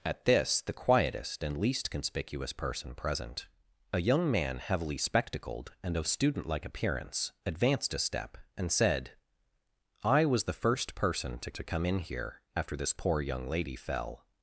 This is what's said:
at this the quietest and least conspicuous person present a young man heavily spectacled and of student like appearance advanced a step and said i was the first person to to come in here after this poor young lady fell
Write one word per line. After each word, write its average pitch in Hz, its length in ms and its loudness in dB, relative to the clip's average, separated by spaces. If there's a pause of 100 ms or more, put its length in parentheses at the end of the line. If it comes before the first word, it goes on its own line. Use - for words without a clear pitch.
at - 220 -4
this 110 360 4
the - 120 -6
quietest - 680 2
and 73 140 -2
least 110 340 0
conspicuous 69 600 -4
person 65 420 -6
present 71 520 -6 (460)
a 92 80 2
young 143 300 4
man 69 260 2
heavily 78 400 0
spectacled - 760 -2 (100)
and 87 120 -2
of 80 120 0
student 135 380 0
like 78 200 -2
appearance - 680 -4 (120)
advanced 120 480 2
a 69 60 -4
step - 380 -4 (200)
and 90 140 0
said 76 400 2 (920)
i 139 220 6
was 127 200 2
the 90 80 -2
first - 420 0
person 80 440 0
to - 120 -6
to - 120 -10
come 85 220 0
in 92 140 2
here 60 420 -6 (140)
after 78 200 -2
this 71 180 -2
poor 80 280 2
young 65 260 -2
lady 71 280 0
fell 58 500 -6 (160)